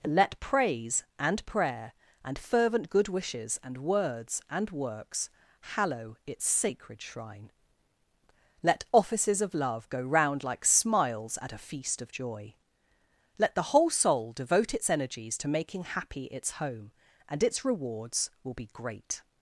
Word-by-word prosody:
Let 180 +6 +4
praise 135 - +1 0.2
and - - 0
prayer - - -2 0.3
and 135 +2 -7
fervent 235 -1 +2
good 200 0 +3
wishes 125 - -3
and 130 -1 -11
words 135 - -1
and 190 +7 -2
works 130 - -5 0.3
hallow 110 -1 -3
its - - -3
sacred - - +1
shrine. 110 -2 -13 1.1
Let - - +2
offices 215 -2 +5
of 195 -3 -2
love 120 -8 -3
go 130 - -4
round 140 +1 +3
like 125 -2 -6
smiles 115 - +5
at 130 - -9
a 110 - -12
feast 135 +2 -4
of 120 -1 -13
joy. 110 -5 -9 0.9
Let - - +3
the - - -1
whole 315 +4 +7
soul 115 - +3
devote 175 - +1
its 230 - +1
energies 120 -6 -2
to 145 - -5
making 160 +5 -3
happy 140 -5 -7
its 130 - -4
home, 115 -9 -8 0.4
and - - -2
its 460 - +1
rewards 120 - -1
will 130 -1 -9
be 120 -4 -12
great. - - -7
135 Hz, 145 wpm, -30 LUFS, -, 1.1 s, whole